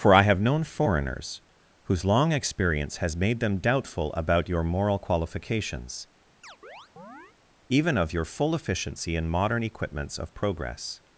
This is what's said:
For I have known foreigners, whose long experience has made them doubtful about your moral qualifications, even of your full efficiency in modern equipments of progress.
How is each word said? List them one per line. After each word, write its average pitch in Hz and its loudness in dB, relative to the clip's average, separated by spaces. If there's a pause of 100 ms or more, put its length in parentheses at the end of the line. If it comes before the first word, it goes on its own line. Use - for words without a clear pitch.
For 98 10
I 98 10
have 98 6
known 143 2
foreigners, 78 -2 (420)
whose 90 0
long 117 4
experience 82 0
has 82 -2
made 104 0
them 104 0
doubtful 117 0
about 85 2
your 85 0
moral 98 0
qualifications, 85 -4 (1600)
even 143 2
of 82 0
your 82 -2
full 156 -2
efficiency 82 -4
in 82 0
modern 104 0
equipments 76 -6
of - -10
progress. 80 -6 (140)